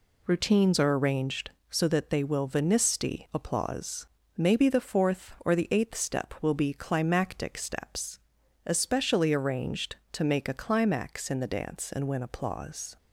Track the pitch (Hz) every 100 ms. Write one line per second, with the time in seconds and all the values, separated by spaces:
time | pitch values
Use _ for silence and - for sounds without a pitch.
0 | _ _ - 175 - 202 196 170 143 139
1 | 139 135 135 - - _ _ - 165 156
2 | - 147 139 143 139 147 156 233 - -
3 | - - - - - 117 - - - -
4 | - _ _ - 170 226 269 254 - 196
5 | 185 185 - - - 175 - 208 226 -
6 | - - - - 156 147 143 143 - 160
7 | 160 175 185 - - - - - - -
8 | - - _ _ _ _ - 170 - 254
9 | 269 208 160 147 135 127 127 - - -
10 | _ - 151 143 - - - 220 220 135
11 | - - - 135 123 - - - - -
12 | 139 135 123 - 123 - - - - -
13 | _